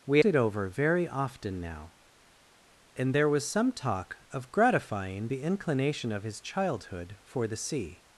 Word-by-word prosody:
We 140 Hz, +2 st, +6 dB
it 205 Hz, -, +5 dB
over 105 Hz, -6 st, +2 dB
very 160 Hz, -, +2 dB
often 125 Hz, -, -5 dB
now, 85 Hz, -1 st, -11 dB, 1.0 s
and 130 Hz, +1 st, 0 dB
there 150 Hz, +1 st, +6 dB
was 145 Hz, -1 st, +2 dB
some 230 Hz, +5 st, +2 dB
talk 95 Hz, -, -4 dB, 0.2 s
of 130 Hz, -2 st, -8 dB
gratifying 105 Hz, -, +2 dB
the 135 Hz, +2 st, -4 dB
inclination 150 Hz, -, 0 dB
of 100 Hz, 0 st, -5 dB
his 110 Hz, -1 st, -7 dB
childhood 105 Hz, -, -4 dB
for 115 Hz, -4 st, -3 dB
the 110 Hz, -, -6 dB
sea. 110 Hz, -, -5 dB
130 Hz, 155 wpm, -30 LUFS, 105-150 Hz, 1.0 s, We